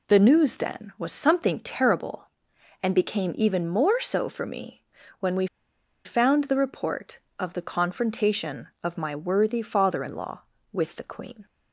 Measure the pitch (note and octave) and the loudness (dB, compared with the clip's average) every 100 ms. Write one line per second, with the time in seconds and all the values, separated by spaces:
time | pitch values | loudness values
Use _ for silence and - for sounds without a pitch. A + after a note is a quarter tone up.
0 | _ G3+ G3+ D#4+ C#4+ - - - - - | _ 6 8 6 4 0 -4 -6 -16 -10
1 | E3+ - D4 F4 C#4+ A#3 - - C4 F3 | -2 2 4 4 0 -2 -6 0 2 2
2 | - - - _ _ _ _ _ F#3+ F3+ | -2 -10 -18 _ _ _ _ _ 2 2
3 | - G#3+ F#3 - G#3+ F3+ E3+ F#3 E4 B4 | 0 -2 -4 0 0 2 0 2 2 2
4 | - F3 - - - B1+ - _ _ _ | 0 0 -2 -6 -8 -8 -14 _ _ _
5 | - _ F#3 F#3 F#3 _ _ _ _ _ | -20 _ -2 0 -2 _ _ _ _ _
6 | - A#3+ B3 D4 C#4 C4+ C4+ - D#3+ - | -4 0 2 2 2 0 -2 -4 -6 -6
7 | - - _ - F3 F3 - - F3 - | -10 -20 _ -10 -6 -6 -6 -2 -2 0
8 | A#3 A3 G#3 G3+ - C3 - _ F3 E3+ | -4 0 0 0 -6 -10 -14 _ -8 -6
9 | D3+ D3 F3+ F#3+ G#3+ A#3 A3 G#3 F#3+ E3 | -6 -6 -2 0 0 -2 -2 2 2 0
10 | B2+ - F2+ - _ _ _ F#3+ D#3+ - | -6 -8 -10 -10 _ _ _ -4 -4 -6
11 | - - - - G3 _ _ | -14 -12 -14 -16 -20 _ _